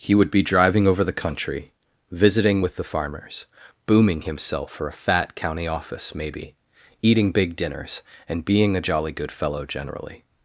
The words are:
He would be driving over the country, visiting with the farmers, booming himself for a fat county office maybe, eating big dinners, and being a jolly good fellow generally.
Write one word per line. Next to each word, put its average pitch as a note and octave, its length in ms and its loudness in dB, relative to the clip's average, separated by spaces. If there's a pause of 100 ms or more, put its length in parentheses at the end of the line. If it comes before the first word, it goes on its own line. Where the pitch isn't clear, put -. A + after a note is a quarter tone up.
He G2+ 140 2
would G2+ 160 4
be G2 100 4
driving F#2 460 4
over F#2+ 160 2
the F2 180 -4
country, D2 480 -6 (400)
visiting G2 540 2
with F#2 160 -2
the E2+ 80 -6
farmers, - 640 -8 (420)
booming G#2+ 340 4
himself C#2+ 500 -4
for D2 200 -8
a - 100 -14
fat F2 360 0
county E2 320 -4
office - 460 -6
maybe, - 440 -8 (440)
eating A2 300 4
big F2 240 0
dinners, D2 460 -6 (260)
and E2 160 -4
being G2+ 320 2
a F2+ 60 -2
jolly D#2 320 -2
good D2 180 -8
fellow D2 340 -6
generally. - 600 -12 (200)